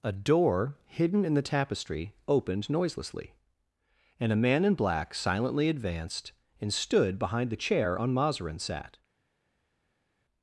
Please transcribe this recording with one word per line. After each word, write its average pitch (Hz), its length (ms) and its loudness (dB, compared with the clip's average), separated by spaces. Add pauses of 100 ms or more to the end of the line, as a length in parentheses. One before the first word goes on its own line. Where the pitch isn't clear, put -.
A 110 80 0
door 131 720 2
hidden 180 400 0
in 156 100 2
the 143 60 4
tapestry 104 720 -4 (120)
opened 104 420 0
noiselessly 143 680 -4 (840)
and 117 100 2
a 107 40 4
man 127 280 4
in 202 120 4
black 90 400 0
silently 127 520 0
advanced 90 640 -4 (280)
and 104 140 -4
stood 101 440 0
behind 113 320 -2
the 110 60 -2
chair 104 420 0
on 117 160 0
Mazarin 127 460 -2
sat. - 400 -8 (1400)